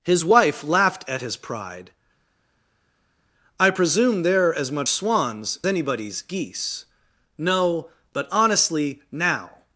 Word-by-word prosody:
His 175 -1 +2
wife 220 -8 +5
laughed 185 +4 +2
at 130 -1 -4
his 115 -5 -6
pride. 90 -5 -11 1.7
"I 190 0 +6
presume 190 +3 +2
they're 180 -2 +3
as 140 -1 -4
much 140 -4 -1
swans 115 - -1
anybody's 140 - -3
geese." - - -6 0.5
"No; 170 -1 0 0.2
but 140 - -4
honestly, 160 -10 +2
now!" 170 +2 -2
165 Hz, 110 wpm, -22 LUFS, 135-185 Hz, 1.7 s, I